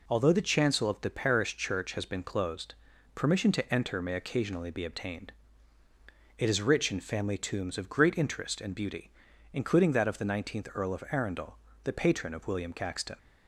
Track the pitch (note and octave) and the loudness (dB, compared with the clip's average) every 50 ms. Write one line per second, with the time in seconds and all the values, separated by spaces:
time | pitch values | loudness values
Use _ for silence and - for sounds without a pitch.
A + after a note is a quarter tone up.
0 | - - A#2+ A#2 A#2+ D3+ E3+ G#3 - - - D#3 D3+ D3 C3+ - A#2+ G#2+ G2+ - | -2 0 0 4 6 6 4 4 2 2 2 4 4 4 2 2 0 0 -2 -2
1 | - G2+ - - - C3+ B2 A2+ G2+ - - - - - G2+ F#2 F#2 - - G2+ | -4 -6 -6 -2 0 2 2 4 2 0 -4 -6 -4 -2 -2 -2 -4 -4 -6 -6
2 | F2+ - G2 F#2 F2+ - - G#2+ F#2+ E2+ D#2+ E2+ - - - - - - - - | -6 -4 -6 -6 -6 -2 -2 -2 -2 -2 -4 -8 -12 -14 -16 -20 -20 -20 -20 -20
3 | _ - _ - - C#3 F3 F#3 - G#3+ - - - - B2 B2 A#2+ - - F#2 | _ -18 _ 0 2 4 4 4 4 4 4 2 0 0 0 0 0 0 -4 -4
4 | F2 F2+ F2+ F#2 - - - B2+ A2 G2+ F#2+ F2 E2+ E2+ E2+ F#2 E2+ E2 - - | -2 -2 -4 -4 -4 -2 -2 -2 -2 0 -4 -4 -6 -6 -4 -4 -6 -6 -6 -8
5 | - F#2 E2+ E2 - - - - - - _ - - _ _ - - _ _ _ | -10 -8 -10 -10 -14 -16 -20 -20 -20 -20 _ -20 -20 _ _ -20 -20 _ _ _
6 | - - - - - - - - B2+ A2 G#2+ G2 G#2 B2 D#3 C#3+ - - G#2 F#2 | -20 -20 -20 -20 -20 -20 -4 0 2 2 2 2 4 4 4 4 4 0 -2 -4
7 | - - - G#2+ G2+ G2+ G2+ - - - - G2+ F#2 F#2 - - F#2+ - - - | -4 -4 -4 -2 -2 -2 -2 -4 -4 -4 -4 -4 -4 -4 -6 -6 -8 -4 4 6
8 | D3+ F3 - - D3+ - - - - - - - G#2+ G2+ F#2 - G#2 F#2+ F2 E2+ | 6 6 6 2 -2 0 -2 -6 -6 -8 -8 -6 -6 -8 -4 -4 -4 -4 -6 -8
9 | - - _ - - - - - - - - C#3+ - - - F3 F#3 E3 C3+ A#2+ | -12 -14 _ -20 -20 -20 -20 -20 -20 -8 -6 -6 0 4 6 6 6 6 4 4
10 | G#2 G#2+ G2+ - A2 G2+ G2+ G#2 G2+ - - G#2+ G2 - - G#2 G2 F#2+ F#2+ E2+ | 2 2 0 -2 -2 -2 0 -2 -2 -4 -8 -8 -8 -6 -4 -4 -2 -2 -2 -6
11 | - - - C#3 B2 G2+ F2 - D#2 - - - - - - - - - - - | -6 -4 -2 -2 0 -2 -4 -6 -8 -10 -14 -20 -20 -20 -20 -6 -6 -6 -4 2
12 | - F3 - - - E2 D#2+ D#2+ - - F#2+ F2+ F2 E2+ E2+ - G2 F2 D#2+ - | 2 2 2 2 -2 -6 -8 -6 -4 -2 -2 -2 -2 -6 -6 -6 -6 -6 -4 -6
13 | - - - - _ - - _ _ | -8 -8 -10 -14 _ -20 -20 _ _